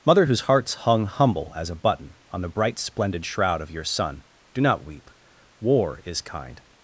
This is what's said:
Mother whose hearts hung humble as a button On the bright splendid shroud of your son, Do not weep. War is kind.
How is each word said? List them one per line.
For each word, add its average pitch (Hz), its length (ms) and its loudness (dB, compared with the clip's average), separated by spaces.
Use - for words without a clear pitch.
Mother 175 220 6
whose 131 180 2
hearts 135 340 2
hung 113 220 4
humble 98 500 2
as 82 120 -6
a 87 60 -8
button 90 380 -2
On 92 80 -6
the 87 80 -4
bright 107 320 -2
splendid 95 460 -4
shroud 92 360 0
of 78 80 -12
your 80 140 -10
son, 71 400 -4
Do 127 80 -2
not 123 240 2
weep. 78 260 -16
War 107 460 0
is 85 160 -8
kind. 65 400 -14